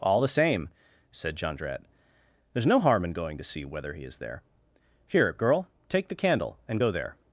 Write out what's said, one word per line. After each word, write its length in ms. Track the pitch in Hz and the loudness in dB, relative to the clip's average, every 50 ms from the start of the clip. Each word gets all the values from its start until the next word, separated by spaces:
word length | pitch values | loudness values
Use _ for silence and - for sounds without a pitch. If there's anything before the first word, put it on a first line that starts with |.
"All 180 | - 95 98 113 | 4 4 4 4
the 80 | 135 | 4
same," 420 | 131 - 147 156 165 127 90 76 - _ _ _ _ _ _ _ _ | 2 2 2 2 2 2 0 -4 -6 _ _ _ _ _ _ _ _
said 240 | - - - 82 78 | -10 -6 -6 -6 -4
Jondrette, 480 | 78 85 80 76 67 80 71 67 67 - _ _ _ _ _ _ _ _ _ _ _ _ _ _ | -4 -4 -6 -4 -6 -6 -8 -8 -8 -12 _ _ _ _ _ _ _ _ _ _ _ _ _ _
"there's 120 | 123 113 | 0 2
no 140 | 156 240 269 | 4 4 4
harm 260 | 180 143 117 98 90 | 6 4 4 4 2
in 80 | 85 80 | -2 -4
going 240 | 85 85 78 76 | -4 -6 -6 -6
to 60 | - - | -6 -6
see 200 | - - 78 71 | -6 -6 -6 -8
whether 300 | 67 73 76 71 71 73 | -8 -10 -8 -8 -8 -10
he 100 | 76 67 | -10 -10
is 140 | 64 - | -12 -10
there. 260 | - 60 57 62 - _ _ _ _ _ _ _ _ _ _ _ _ _ | -10 -8 -10 -10 -12 _ _ _ _ _ _ _ _ _ _ _ _ _
Here, 240 | _ - - 120 87 | _ 2 2 2 2
girl, 360 | 76 - 113 117 147 180 185 _ _ _ _ _ | 2 0 2 2 2 2 0 _ _ _ _ _
take 180 | - 190 190 | -2 -2 -2
the 80 | - 190 | -4 -6
candle 420 | - - 185 160 107 - 55 - _ _ | -2 2 2 2 2 0 -6 -8 _ _
and 140 | - 113 107 | -6 -2 0
go 120 | 120 113 | 0 0
there." 260 | 87 82 62 - - _ _ _ | 0 -2 -6 -6 -12 _ _ _